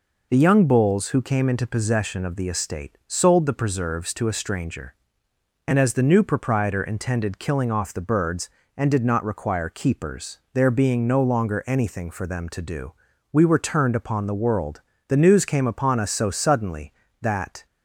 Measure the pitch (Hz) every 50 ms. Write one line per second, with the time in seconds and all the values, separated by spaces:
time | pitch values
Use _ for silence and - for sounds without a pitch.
0 | _ _ _ _ _ _ 127 131 151 175 202 220 190 139 127 117 107 101 98 101
1 | - - - 135 123 - 139 131 131 131 123 117 123 - - 117 107 107 113 110
2 | 98 - - 95 92 90 85 98 92 90 87 - - - 90 76 71 - _ _
3 | _ _ - - - 180 175 180 160 139 120 - 117 104 90 95 87 82 80 85
4 | 87 - - - 120 110 107 - - - 101 90 85 82 78 71 65 64 _ _
5 | _ _ _ _ _ _ _ _ _ _ _ _ _ - 131 139 135 123 - 135
6 | 127 139 170 208 202 - 151 123 - - 117 104 104 101 95 98 - - 107 104
7 | - 127 127 120 107 104 95 _ - - 143 139 127 117 110 107 101 - - 98
8 | 87 - 117 101 87 82 87 87 - - _ _ _ _ _ - 139 143 143 135
9 | 113 123 120 117 - 107 101 - - 107 95 87 82 80 _ - - - 110 _
10 | - 76 64 65 - - - _ _ _ _ 131 131 131 117 127 135 131 123 120
11 | 117 120 127 135 135 123 123 117 113 104 104 101 - - 131 135 120 98 - 95
12 | 87 82 - - 95 82 90 87 85 82 - 95 85 85 85 71 64 67 _ _
13 | _ _ _ _ _ _ - 151 170 165 165 - - - - 160 135 123 113 117
14 | _ - 113 107 101 101 104 101 113 120 113 95 78 73 73 - _ _ _ _
15 | _ _ 135 139 160 180 208 190 - - - 139 131 120 104 - 139 135 127 117
16 | 104 - - - 117 101 90 - - 160 147 120 107 95 82 76 73 - _ _
17 | _ _ _ _ - 113 104 95 - - _ - - _ _ _